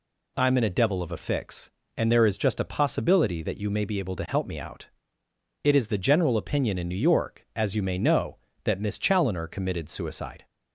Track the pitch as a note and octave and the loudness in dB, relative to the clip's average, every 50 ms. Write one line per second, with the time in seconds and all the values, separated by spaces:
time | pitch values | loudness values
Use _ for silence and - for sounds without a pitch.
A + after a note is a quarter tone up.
0 | _ _ _ _ _ _ _ - B2+ C3 C3 B2+ A#2 G#2 F2+ - A#2 G2 G2 F#2 | _ _ _ _ _ _ _ 0 2 2 2 2 2 2 2 2 2 2 2 -2
1 | F2 E2 F2 D#2+ - - G#2 D#2 - - - - - - _ _ _ _ _ - | -2 -4 -6 -8 -2 -2 -2 -2 -2 -6 -10 -12 -12 -14 _ _ _ _ _ -2
2 | A2+ A2+ A#2 A#2+ A2+ G#2+ F#2+ - - C3 - - A2 - - - D3 C3+ - - | 0 2 4 6 4 4 2 2 0 0 0 0 -6 -6 -2 -2 0 0 0 -2
3 | A2+ D3 F#3+ F#3 C3+ G2 F2 E2 D#2 F#2+ D#2+ - G2+ G2+ G2+ G#2+ G#2+ F#2 G#2+ G2 | 2 2 2 2 2 0 -2 -4 -4 -6 -6 -4 -4 -2 0 -2 -2 -2 -2 -4
4 | F#2 F#2 F#2 - E2+ - C3+ D3 - - E2+ D2 C#2+ D#2 A#1+ - - _ _ _ | -2 -4 -4 -6 -4 -2 -2 -2 -2 -2 -8 -8 -8 -10 -12 -16 -20 _ _ _
5 | _ _ _ _ _ _ _ _ _ _ _ _ - D3 C#3 C#3 A#2 - A2 F#2+ | _ _ _ _ _ _ _ _ _ _ _ _ 0 2 4 4 2 2 -2 -2
6 | F2+ - D3 F3+ F3 C#3 A#2 G#2+ F#2 - - D3 C3+ A2 F#2+ F2+ F2 F2 F2+ F#2+ | 2 2 4 4 4 2 2 0 0 0 0 0 2 0 0 -2 -2 -2 -2 0
7 | A#2+ E3+ E3 A2 C#2+ - _ - _ _ _ A2+ A2 G2+ F#2+ G#2+ F#2+ F#2+ F#2 F#2 | 2 2 2 2 0 -2 _ -20 _ _ _ -2 -2 0 0 0 0 0 0 2
8 | G#2 C#3+ E3+ - F2 D#2 - _ _ _ _ _ _ A#2 G2 F#2+ G#2 G#2 - - | 2 2 2 2 0 -2 -10 _ _ _ _ _ _ -2 -2 0 -2 -4 -2 -2
9 | - - F#3+ F#3 D#3 A#2+ F#2+ E2+ E2 E2 - G2 F#2 F#2 F2 E2+ D#2 - - - | -2 0 2 2 2 2 0 -2 -4 -4 -4 -4 -2 -2 -2 -2 -4 -4 -4 -4
10 | F2 D#2 - - D#2+ B1+ - - - _ _ _ _ _ | -4 -4 -4 -4 -6 -8 -10 -16 -20 _ _ _ _ _